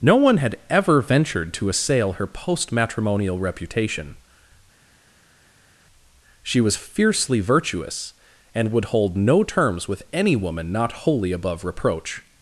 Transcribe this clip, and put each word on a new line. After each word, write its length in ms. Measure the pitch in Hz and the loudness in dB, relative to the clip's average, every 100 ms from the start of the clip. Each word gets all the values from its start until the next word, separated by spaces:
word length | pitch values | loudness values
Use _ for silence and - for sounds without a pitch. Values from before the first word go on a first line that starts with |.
No 140 | 120 | 6
one 220 | 240 277 | 6 6
had 240 | 208 127 - - | 4 2 -4 -2
ever 320 | 180 185 147 | 0 4 2
ventured 520 | - 127 151 92 82 | 4 2 2 -2 -6
to 140 | - 98 | -4 -2
assail 440 | - - 131 98 | -2 0 0 0
her 140 | 90 98 | -2 -8
post 440 | - - 170 - | -6 -4 -4 -2
matrimonial 680 | 117 113 - 107 101 98 92 | -2 -2 -2 -2 0 -2 -2
reputation; 760 | 92 - 90 117 107 - 73 - _ _ _ _ _ _ _ _ _ _ _ _ _ _ _ _ _ _ _ _ _ _ | -4 -6 -4 -2 -2 -6 -10 -16 _ _ _ _ _ _ _ _ _ _ _ _ _ _ _ _ _ _ _ _ _ _
she 180 | - 127 | -2 2
was 140 | 107 - | 2 0
fiercely 640 | - - 214 202 - 120 | -6 0 2 2 0 0
virtuous, 760 | 95 147 - 90 - - - _ _ _ _ | 2 0 0 -8 -8 -12 -14 _ _ _ _
and 180 | 113 110 | -2 0
would 220 | 113 101 | 0 0
hold 240 | 113 101 90 | 0 0 2
no 260 | 104 170 | 4 4
terms 440 | 214 - 139 87 - | 2 0 0 -2 -6
with 160 | 98 - | -8 -6
any 220 | 170 202 127 | -2 0 0
woman 360 | 92 82 82 | -2 -6 -4
not 200 | 104 117 | -2 -4
wholly 400 | - - 139 92 | -2 0 0 -2
above 320 | 87 90 85 | -2 -4 -4
reproach. 580 | 90 - 127 82 - - _ _ | -8 -2 -2 -2 -8 -14 _ _